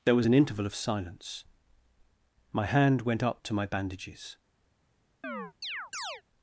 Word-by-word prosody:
There 125 - +6
was 120 -1 +4
an 115 - +6
interval 130 -7 +5
of 100 0 -5
silence. 100 -4 -5 1.1
My 105 -1 0
hand 135 0 +5
went 115 0 -1
up 120 - -1
to 115 - -6
my 100 0 0
bandages. 95 -2 -7
110 Hz, 120 wpm, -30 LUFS, 100-125 Hz, 1.1 s, There